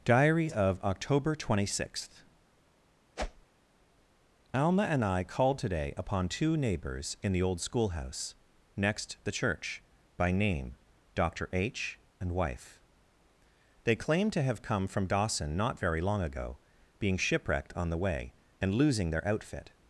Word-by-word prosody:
Diary 155 +6 +6
of 95 -2 +2
October 140 - +1
twenty 105 -8 +1
sixth: - - -4 2.3
Alma 170 +10 +4
and 145 - +2
I 90 -2 +1
called 130 +8 +2
today 80 - -2
upon 95 -2 -1
two 160 - +1
neighbors 80 - -2
in 100 - +1
the 90 -1 +2
old 95 -2 +1
schoolhouse 85 - -2 0.4
next 105 +1 0
the - - -3
church, - - -2 0.3
by 90 0 +2
name 85 - 0 0.4
Doctor - - 0
H 90 0 -2 0.2
and 90 -2 -3
wife. 85 -9 -4 1.0
They 115 - +5
claim 170 - +2
to 175 -7 +1
have 125 -6 0
come 95 -3 -1
from 100 -1 -1
Dawson 100 -6 +1
not - - 0
very 80 0 +1
long 100 +3 +1
ago, 60 -7 -5 0.4
being 95 -2 +1
shipwrecked - - +1
on 85 -1 -2
the 85 - -1
way, 70 -9 -2 0.3
and 95 +1 +1
losing 115 - +4
their 80 +4 -2
outfit. 105 +1 -3
100 Hz, 140 wpm, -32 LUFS, 90-125 Hz, 2.3 s, Diary